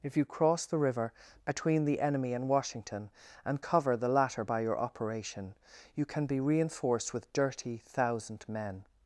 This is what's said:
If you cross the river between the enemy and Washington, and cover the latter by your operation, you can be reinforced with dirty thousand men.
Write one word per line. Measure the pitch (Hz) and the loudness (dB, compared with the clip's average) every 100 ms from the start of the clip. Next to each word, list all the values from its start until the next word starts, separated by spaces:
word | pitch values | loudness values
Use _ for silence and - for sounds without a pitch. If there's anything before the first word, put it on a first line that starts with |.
If | 143 | 0
you | 156 | 0
cross | 139 - 160 165 | 0 2 2 2
the | - 160 | -2 0
river | 139 120 113 - - - | 2 0 -4 -6 -20 -8
between | - 139 160 156 | -4 -2 2 4
the | 147 143 | 4 2
enemy | 147 139 127 | 2 0 0
and | 123 131 | -2 2
Washington, | 139 - 117 - 104 104 - - - | 2 2 -10 -8 -8 -8 -16 -20 -8
and | - 139 | -4 -4
cover | - 170 139 120 | 2 2 4 2
the | 123 | 4
latter | 135 131 - | 4 4 0
by | 107 113 | -2 0
your | 113 - | 0 0
operation, | 120 - 110 113 101 - 95 - - - - | -2 -4 -4 -4 -6 -10 -10 -12 -20 -20 -12
you | - 143 | -6 -4
can | 156 143 | -2 -2
be | 135 | 0
reinforced | 135 156 160 - 131 117 - | 2 2 2 0 0 0 0
with | 120 - | -6 -4
dirty | - 139 - 123 117 | 0 0 -2 -8 -10
thousand | - - 120 117 - 107 - | -6 0 0 0 -6 -12 -8
men. | 110 104 95 101 _ | -6 -6 -8 -14 _